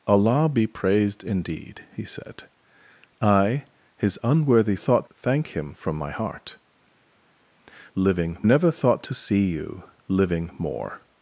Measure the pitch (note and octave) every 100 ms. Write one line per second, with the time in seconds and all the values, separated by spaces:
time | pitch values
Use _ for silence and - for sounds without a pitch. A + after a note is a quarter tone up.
0 | - G2+ G#2+ C3 D#3+ B2+ A2 - F#2+ G#2
1 | G#2 - F2+ G2 E2+ D#2+ - - - -
2 | G#2+ - - - - _ _ _ _ _
3 | - _ G#2+ G2 G2+ C#3 - _ _ _
4 | G#2 - A2+ D#3+ C#3+ A#2 G#2+ F#2+ - A#2+
5 | - _ A#2+ C#3+ D3+ - D2 D#2 - D#2
6 | D2 - A2 - - - _ _ _ _
7 | _ _ _ _ _ _ - - - -
8 | F#2+ F2 E2 E2+ G#2+ C#3+ E3+ - B2+ -
9 | - C3 - G2+ G2 D#2 D2+ F#2 - _
10 | - F#2+ F#2 E2+ E2+ - D#2+ A#1+ G1+ -
11 | _ _